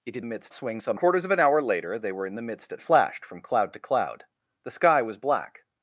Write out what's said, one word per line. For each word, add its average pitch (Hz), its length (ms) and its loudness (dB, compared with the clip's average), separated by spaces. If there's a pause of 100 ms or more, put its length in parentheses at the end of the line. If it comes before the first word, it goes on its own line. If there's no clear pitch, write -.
It 120 60 -8
did 117 140 -10
midst 113 300 -8
swing 113 280 -8
some 107 200 -4
quarters 180 300 2
of 185 60 -2
an 180 80 2
hour 147 220 6
later 95 360 -2
they 107 140 -4
were 95 140 -4
in 95 100 -8
the 117 60 -8
midst 113 300 -10
of - 100 -12
flashed - 460 2
from 90 160 -16
cloud 104 320 -2
to - 60 -18
cloud. 87 460 -4 (380)
The 123 80 -12
sky 160 320 4
was 110 140 -6
black. 131 480 -4 (180)